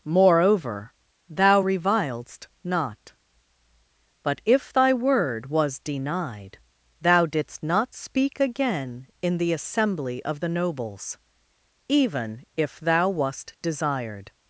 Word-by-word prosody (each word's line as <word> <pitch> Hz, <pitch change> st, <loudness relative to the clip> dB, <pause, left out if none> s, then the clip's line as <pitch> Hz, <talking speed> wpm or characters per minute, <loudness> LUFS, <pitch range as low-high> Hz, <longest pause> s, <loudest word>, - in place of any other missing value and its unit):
Moreover, 165 Hz, -, +4 dB, 0.4 s
thou 195 Hz, +4 st, +6 dB
reviledst 190 Hz, -, -1 dB, 0.2 s
not; 165 Hz, -12 st, -4 dB, 1.1 s
but 145 Hz, -1 st, -2 dB
if 255 Hz, +5 st, +3 dB
thy 260 Hz, 0 st, +5 dB
word 235 Hz, -, 0 dB
was 150 Hz, -2 st, 0 dB
denied, 140 Hz, -, -6 dB, 0.4 s
thou 175 Hz, 0 st, +6 dB
didst 155 Hz, -1 st, -4 dB
not 205 Hz, +10 st, 0 dB
speak 270 Hz, +1 st, -2 dB
again 220 Hz, -, -2 dB
in 175 Hz, -1 st, 0 dB
the 170 Hz, 0 st, 0 dB
assembly 155 Hz, -, -2 dB
of 155 Hz, -1 st, -5 dB
the 170 Hz, -, -3 dB
nobles, 145 Hz, -, -4 dB, 0.7 s
even 140 Hz, -, 0 dB
if 155 Hz, -1 st, -3 dB
thou 165 Hz, +3 st, +3 dB
wast 140 Hz, -7 st, -4 dB
desired. 135 Hz, -, -4 dB
165 Hz, 110 wpm, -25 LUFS, 135-195 Hz, 1.1 s, thou